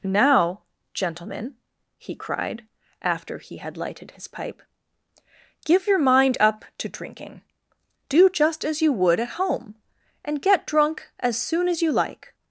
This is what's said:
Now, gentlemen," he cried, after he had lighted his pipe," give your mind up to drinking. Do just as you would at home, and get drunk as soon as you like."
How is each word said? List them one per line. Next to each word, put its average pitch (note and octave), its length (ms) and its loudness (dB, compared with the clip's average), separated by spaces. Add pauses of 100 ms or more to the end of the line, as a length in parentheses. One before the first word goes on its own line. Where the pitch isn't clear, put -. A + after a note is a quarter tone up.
Now, G3 600 2 (300)
gentlemen," F#3 600 -6 (420)
he - 180 -10
cried, - 500 -2 (360)
after E3+ 360 -8
he E3 200 -14
had D#3+ 200 -12
lighted - 340 -10
his - 160 -18
pipe," - 340 -10 (1000)
give F4+ 240 2
your G4+ 120 4
mind C4 400 4
up G#3+ 260 2 (140)
to G#3+ 100 -6
drinking. - 520 -14 (680)
Do F4+ 200 6
just D#4+ 360 0
as D4+ 160 -2
you D#4 100 4
would F3+ 280 2
at A#3 100 -4
home, - 460 -4 (500)
and D4 160 -4
get - 260 2
drunk D4+ 420 0 (100)
as A#3 180 -2
soon F4 300 -2
as E4+ 140 -2
you E4 100 2
like." - 420 -4 (160)